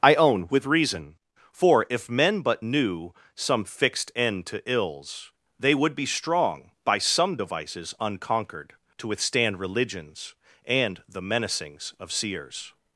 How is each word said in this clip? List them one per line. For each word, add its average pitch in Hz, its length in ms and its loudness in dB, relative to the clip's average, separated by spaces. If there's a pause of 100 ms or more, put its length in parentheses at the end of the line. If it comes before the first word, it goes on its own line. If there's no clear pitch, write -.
I 147 120 10
own 127 340 4
with 135 160 2
reason: 123 500 -2 (360)
for, 160 380 6
if 120 200 -4
men 160 320 2
but 117 240 -2
knew 107 500 -2 (220)
Some 113 300 0
fixed - 500 -2
end 110 320 0
to - 180 -8
ills, 87 680 -4 (260)
they 139 160 4
would 143 200 2
be 135 120 -4
strong 123 640 -2 (140)
By 104 140 2
some 175 380 2
devices 85 640 -8
unconquered 104 760 -4 (240)
to 117 100 -8
withstand 107 500 0
Religions 92 760 -6 (300)
and 127 440 -2
the 92 140 -10
menacings 95 760 -6
of 92 140 -12
seers. 85 600 -8 (220)